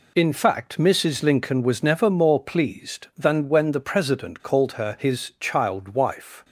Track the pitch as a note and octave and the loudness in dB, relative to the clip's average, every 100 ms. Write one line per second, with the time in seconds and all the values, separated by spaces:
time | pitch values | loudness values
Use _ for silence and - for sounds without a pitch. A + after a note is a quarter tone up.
0 | _ - E3 C#3+ A3+ - - - E3+ F3+ | _ 0 0 2 0 0 -8 0 2 2
1 | E3+ C3 D3+ C#3 - C3 B2 A#2+ D3+ D#3+ | 0 0 2 2 0 0 0 0 0 2
2 | A3 F3+ D#3+ C#3+ - E3+ C#3 - - - | 2 4 4 2 0 -2 -2 -6 -16 -16
3 | - - D#3 D#3 C#3 D3+ D#3 C#3+ - G3+ | -18 -2 0 0 2 2 2 -4 -2 -2
4 | C#3 C3+ F2 E2+ - C#3 C3 - G#2+ G#2 | 0 -2 -4 -14 -2 0 0 -2 -8 -4
5 | C3+ B2 - _ - D3 A2 F#2+ F#2+ A2+ | -4 -4 -8 _ -4 -2 -2 -4 -4 0
6 | B2 - - - _ | 0 -2 -18 -20 _